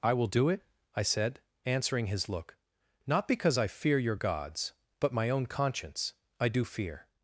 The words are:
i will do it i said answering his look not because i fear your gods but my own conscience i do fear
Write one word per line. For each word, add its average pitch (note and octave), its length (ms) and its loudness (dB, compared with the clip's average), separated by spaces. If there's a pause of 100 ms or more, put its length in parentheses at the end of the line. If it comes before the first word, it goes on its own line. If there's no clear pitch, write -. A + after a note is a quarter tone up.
i A#2 100 4
will A#2+ 140 2
do B2+ 220 4
it F#3+ 120 -2 (340)
i G#2+ 80 0
said A2 360 0 (260)
answering B2+ 420 0
his G2+ 200 -2
look F2 300 -6 (480)
not E3 220 0
because F3+ 300 2
i A2+ 100 2
fear D3 320 2
your A#2 160 0
gods D#2 600 -4 (260)
but C3+ 140 2
my A2+ 160 0
own C3 160 0
conscience - 680 -4 (260)
i A#2+ 80 2
do A#2 160 2
fear E2+ 440 -6 (160)